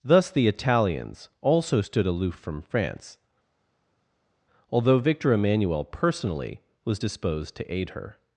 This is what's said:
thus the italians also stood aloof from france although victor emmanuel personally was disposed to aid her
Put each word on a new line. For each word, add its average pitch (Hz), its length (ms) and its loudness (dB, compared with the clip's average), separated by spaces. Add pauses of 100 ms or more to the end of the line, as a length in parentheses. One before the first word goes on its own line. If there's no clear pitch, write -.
thus 175 280 4
the 127 160 4
italians 101 800 0 (120)
also 147 400 2
stood 98 280 0
aloof 87 280 -2
from 76 260 -10
france - 580 -6 (1500)
although 123 280 4
victor 147 340 0
emmanuel 101 520 2
personally 80 760 -4 (220)
was 110 160 -4
disposed 80 600 -6
to - 180 -10
aid 92 160 -6
her - 280 -14 (180)